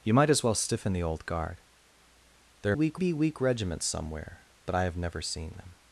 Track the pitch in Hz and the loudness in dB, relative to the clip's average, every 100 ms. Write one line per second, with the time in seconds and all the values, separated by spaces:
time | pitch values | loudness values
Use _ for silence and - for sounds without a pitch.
0 | 110 120 147 143 120 104 - 113 104 92 | 4 4 6 4 4 0 -2 -2 0 0
1 | 85 80 - 85 82 82 _ _ _ _ | 0 -4 -4 -4 -4 -8 _ _ _ _
2 | _ _ _ _ _ _ 101 101 156 175 | _ _ _ _ _ _ 0 2 2 2
3 | 180 156 156 - 131 123 95 80 - 82 | -2 2 0 2 0 2 -2 -2 -4 -4
4 | 78 78 78 - - _ - 90 90 85 | -6 -8 -10 -16 -20 _ -2 0 0 -2
5 | 87 82 - 87 80 - 90 - _ | -4 -4 -8 -8 -8 -12 -18 -20 _